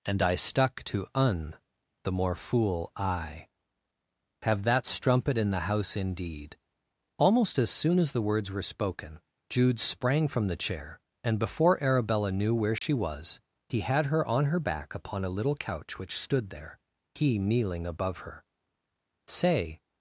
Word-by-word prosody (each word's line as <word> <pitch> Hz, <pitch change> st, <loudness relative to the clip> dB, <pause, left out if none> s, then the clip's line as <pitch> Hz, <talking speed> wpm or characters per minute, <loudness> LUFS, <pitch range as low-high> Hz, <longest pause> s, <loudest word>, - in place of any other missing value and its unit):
"And 100 Hz, 0 st, -1 dB
I 90 Hz, -1 st, +4 dB
stuck 130 Hz, +8 st, +4 dB
to 100 Hz, -3 st, -4 dB
un, 95 Hz, -, 0 dB, 0.5 s
the 95 Hz, -, -2 dB
more 95 Hz, -1 st, 0 dB
fool 100 Hz, -9 st, -1 dB
I! 85 Hz, -4 st, -4 dB, 0.9 s
Have 110 Hz, -2 st, +1 dB
that 120 Hz, +3 st, +3 dB
strumpet 125 Hz, 0 st, +2 dB
in 105 Hz, -2 st, +2 dB
the 95 Hz, -2 st, -1 dB
house 105 Hz, +3 st, -1 dB
indeed!" 85 Hz, -6 st, -6 dB, 0.6 s
Almost 215 Hz, -2 st, +4 dB
as 120 Hz, -4 st, +3 dB
soon 170 Hz, +4 st, +3 dB
as 155 Hz, -5 st, +2 dB
the 120 Hz, -, 0 dB
words 105 Hz, -2 st, -1 dB
were 100 Hz, 0 st, -4 dB
spoken 90 Hz, -5 st, -5 dB, 0.3 s
Jude 125 Hz, -2 st, +3 dB
sprang 140 Hz, +6 st, +2 dB
from 110 Hz, -7 st, -1 dB
the 85 Hz, -, -3 dB
chair, -, -, -5 dB, 0.2 s
and 110 Hz, -2 st, +1 dB
before 165 Hz, -, +3 dB
Arabella 110 Hz, -6 st, +2 dB
knew 105 Hz, +4 st, +1 dB
where 110 Hz, -1 st, +1 dB
she 150 Hz, +8 st, -1 dB
was 85 Hz, -, -3 dB, 0.3 s
he -, -, 0 dB
had 140 Hz, +3 st, +1 dB
her 155 Hz, +2 st, +2 dB
on 120 Hz, +5 st, +2 dB
her 165 Hz, +5 st, +1 dB
back 75 Hz, -, -4 dB
upon 95 Hz, -1 st, -6 dB
a 90 Hz, -, -3 dB
little 125 Hz, +10 st, 0 dB
couch -, -, -7 dB
which -, -, -4 dB
stood 125 Hz, -8 st, -1 dB
there, -, -, -14 dB, 0.4 s
he 135 Hz, -8 st, +2 dB
kneeling 95 Hz, -5 st, 0 dB
above 90 Hz, +2 st, -4 dB
her. -, -, -14 dB, 0.8 s
"Say 120 Hz, -, +1 dB
105 Hz, 160 wpm, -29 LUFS, 95-130 Hz, 0.9 s, I